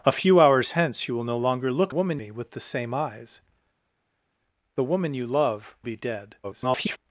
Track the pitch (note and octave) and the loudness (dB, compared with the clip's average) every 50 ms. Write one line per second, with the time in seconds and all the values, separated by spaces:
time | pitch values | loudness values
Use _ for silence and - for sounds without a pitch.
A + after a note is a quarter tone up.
0 | _ C#3 - - - F#3 F#3 F3 D#3 C#3+ C3+ B2+ A#2 - - E3+ E3+ D3+ A2+ - | _ 2 0 2 4 6 8 8 10 8 8 6 4 2 2 0 0 0 -2 -6
1 | - - B2 A#2 A#2 A#2+ A#2+ A#2+ A#2+ B2+ B2+ B2+ B2+ C3 B2+ D3+ G3 F#3+ - D#3+ | -6 -4 -4 -4 -2 -2 -2 0 0 0 -2 0 -2 -2 0 0 0 0 0 -2
2 | F#3+ F3+ D#3+ C#3 A2 G#2 G#2+ A#2 A#2+ _ - A#2 - - - C3 A#2+ A#2 B2 C#3 | -2 -2 -4 -6 -8 -10 -10 -12 -12 _ -10 -8 -8 -6 -4 -6 -6 -4 -4 -4
3 | D#3 B2+ G#2+ A2+ A#2 - - - _ _ _ _ _ _ _ _ _ _ _ _ | -6 -6 -8 -14 -18 -18 -18 -20 _ _ _ _ _ _ _ _ _ _ _ _
4 | _ _ _ _ _ _ _ _ _ _ _ _ _ _ _ - C3 C3 F3 F#3+ | _ _ _ _ _ _ _ _ _ _ _ _ _ _ _ -4 -2 0 0 -2
5 | F3+ D#3 C#3 B2+ B2 A#2 B2+ D3 D3+ B2+ A2 G#2 G#2 - - _ - A#2+ A2+ G#2 | -2 -4 -4 -6 -6 -2 0 0 2 0 0 -4 -10 -18 -20 _ -10 -10 -10 -6
6 | - B2 A2+ G2+ G2+ G#2 - _ - G2+ G2+ - - B2+ B2+ - - - - - | -6 -6 -6 -8 -10 -16 -20 _ -12 -12 -10 -4 -2 -2 -2 0 -2 -6 -8 -8
7 | _ _ | _ _